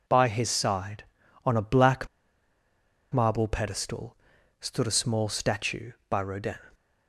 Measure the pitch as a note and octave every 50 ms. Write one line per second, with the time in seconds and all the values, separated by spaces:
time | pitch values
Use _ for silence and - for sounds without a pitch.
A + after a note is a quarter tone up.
0 | _ _ C3 B2+ B2+ A#2+ G2+ B2 A#2 - - - - A#2 G2 F#2 F#2+ G2+ G#2 -
1 | - - _ _ _ _ _ - _ C3 A#2+ A2+ G#2 G#2+ C3 C3 B2+ C3 C3 -
2 | - - _ _ _ _ _ _ _ _ _ _ _ _ _ _ _ _ _ _
3 | _ _ - B2+ A#2 A2 A2 A#2 A2 G#2+ - - A2 G#2 G2+ - - - A#2 -
4 | A#2 A#2 _ _ _ _ _ _ _ _ _ _ - - - - B2 A2+ - -
5 | - A#2+ A2+ A2 A2 G#2+ - - - A#2 G#2+ G2+ - - - - A2 A#2+ - _
6 | _ _ A#2 G2+ F#2+ G2 F#2+ G2 G#2+ A2 F#2 - - - _ _ _ _ _ _
7 | _